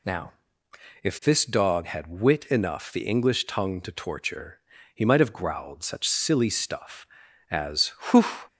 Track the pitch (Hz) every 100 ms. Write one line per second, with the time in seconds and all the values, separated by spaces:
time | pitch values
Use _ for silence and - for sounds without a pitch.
0 | 98 87 - _ _ _ _ - - -
1 | 101 - 147 151 - 113 98 85 85 82
2 | 78 87 120 147 - 123 92 76 - -
3 | - 117 127 120 - - 95 92 95 -
4 | - 76 - 76 - - _ - - -
5 | 110 143 131 - 87 73 71 71 - -
6 | - - - 147 113 - - - - -
7 | - - - _ _ 80 73 76 - -
8 | - 240 - - -